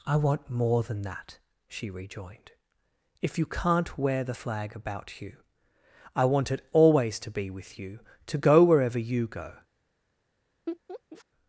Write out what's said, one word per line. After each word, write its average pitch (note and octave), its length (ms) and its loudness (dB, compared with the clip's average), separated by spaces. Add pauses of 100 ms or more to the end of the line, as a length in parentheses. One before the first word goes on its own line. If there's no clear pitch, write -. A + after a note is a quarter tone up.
"I C#3+ 100 0
want D3 340 0
more A#2+ 320 0
than G#2 220 -6
that," - 340 -12 (300)
she - 240 -10
rejoined. F#2 600 -14 (680)
"If - 160 -4
you E3 80 0
can't - 540 -2
wear C3+ 240 0
the B2 100 -6
flag G#2+ 420 -6
about - 480 -12
you, G2+ 180 -14 (760)
I C3 80 2
want C3+ 300 2
it C3 180 -8
always D3+ 480 6
to - 120 -12
be G2 200 -6
with F#2+ 260 -14
you G2+ 220 -14 (280)
to - 100 -4
go D3+ 280 8
wherever C3+ 360 4
you A#2 280 -2
go. D#2 300 -12 (1900)